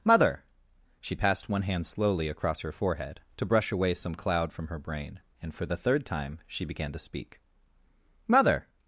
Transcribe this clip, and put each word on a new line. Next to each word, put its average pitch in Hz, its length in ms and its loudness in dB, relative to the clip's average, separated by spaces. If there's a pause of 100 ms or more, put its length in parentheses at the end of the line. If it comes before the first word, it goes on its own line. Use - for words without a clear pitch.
"Mother!" 165 400 6 (560)
She - 160 -6
passed 98 320 2
one 101 140 2
hand 92 240 0
slowly 95 420 0
across 76 340 -2
her 80 100 -6
forehead, 80 500 -2 (140)
to - 100 -2
brush 107 260 2
away 92 220 2
some 85 220 -4
cloud 85 380 0
from 80 140 -8
her 82 120 -8
brain, 73 400 -8 (220)
and 80 120 -8
for - 120 -4
the 87 100 -2
third 135 300 0
time 73 420 -6
she - 160 -6
began 76 300 -6
to 76 60 -8
speak: - 420 -10 (840)
"Mother! 214 420 4 (200)